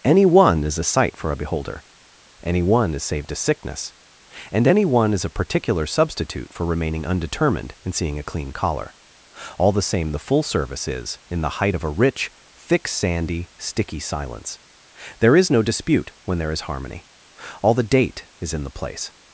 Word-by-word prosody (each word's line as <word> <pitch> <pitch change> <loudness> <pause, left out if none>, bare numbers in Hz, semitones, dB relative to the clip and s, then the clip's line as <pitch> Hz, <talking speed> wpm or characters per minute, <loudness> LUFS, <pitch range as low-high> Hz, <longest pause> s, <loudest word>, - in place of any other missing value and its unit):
Any 180 +9 +7
one 180 - +7
is 75 0 -2
a - - -1
sight - - +3
for - - -4
a - - -2
beholder. - - -6 0.6
Any 85 +1 0
one 105 -3 +3
is 70 - -6
saved 75 -1 -4
a - - -5
sickness. - - -2 0.6
And 115 +5 +3
any 205 +7 +6
one 120 - +4
is 95 - 0
a - - -7
particular 80 - 0
substitute 155 - -1
for 85 - -5
remaining 80 -2 -2
undetermined 85 -7 -1
and 90 - -4
seeing 80 -5 -2
a 75 - -7
clean 75 -4 -7
collar. - - -4 0.6
All 100 +3 +5
the 105 0 0
same 85 -4 -1
the 75 - -4
full 135 - +2
service 75 - -3
is - - -6
in 85 -1 -3
the 75 -2 -3
height 100 -1 +1
of 85 -1 -4
a 80 - -2
rich 120 - +1 0.2
thick - - 0
sandy 85 0 -2
sticky - - -4
silence. 70 -5 -6 0.6
There 115 +6 +8
is 185 0 +6
no 115 - +5
dispute 115 +1 0
when 90 -2 -2
there 80 -1 -3
is 80 - -3
harmony. 70 -4 -9 0.6
All 110 +3 +6
the 125 0 +1
date 130 +2 +1
is 85 -1 -5
in 75 -3 -4
the 70 - -9
place. - - -8
85 Hz, 190 wpm, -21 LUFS, 80-115 Hz, 0.6 s, There